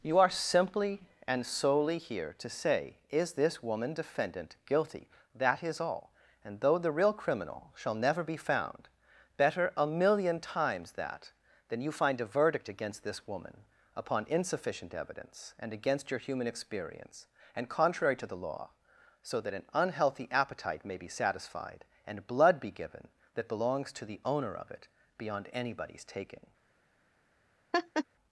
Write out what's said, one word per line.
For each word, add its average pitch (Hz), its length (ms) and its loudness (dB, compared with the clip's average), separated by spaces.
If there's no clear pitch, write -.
You 156 140 4
are 185 140 8
simply 202 680 2
and 123 180 2
solely 147 540 4
here 85 400 -6
to 120 100 -8
say, 98 480 0
is 170 220 0
this 160 280 2
woman 117 320 -2
defendant 101 600 -6
guilty? - 440 0
That 123 260 2
is 165 180 -4
all, 160 320 -6
and 104 160 -10
though 147 200 6
the 170 120 0
real 185 220 4
criminal 113 640 -4
shall - 180 -4
never 139 300 2
be 156 140 -4
found, - 520 -2
better 156 400 4
a 147 80 4
million 175 540 4
times 123 540 -2
that 73 400 -8
than 117 120 -4
you 147 100 -2
find 139 280 2
a 120 60 -2
verdict 143 420 2
against 104 360 -6
this - 240 -6
woman 98 300 -8
upon 113 320 -2
insufficient 147 680 -2
evidence - 640 -10
and 110 120 -8
against 135 380 -2
your 127 100 -2
human 127 280 -4
experience - 800 -10
and 120 140 -6
contrary 160 460 2
to 117 120 -8
the 98 100 -8
law, 87 340 -8
so - 180 -4
that 104 140 -4
an 95 180 -8
unhealthy 147 600 2
appetite 123 520 0
may 95 140 -6
be 90 100 -12
satisfied, - 800 -4
and 101 180 -10
blood 151 340 6
be 107 120 -6
given - 360 -10
that - 140 -4
belongs 123 420 -2
to - 140 -12
the 104 200 -12
owner 131 300 -2
of - 160 -12
it - 160 -16
beyond 104 340 -6
anybody's 117 520 -8
taking. - 420 -12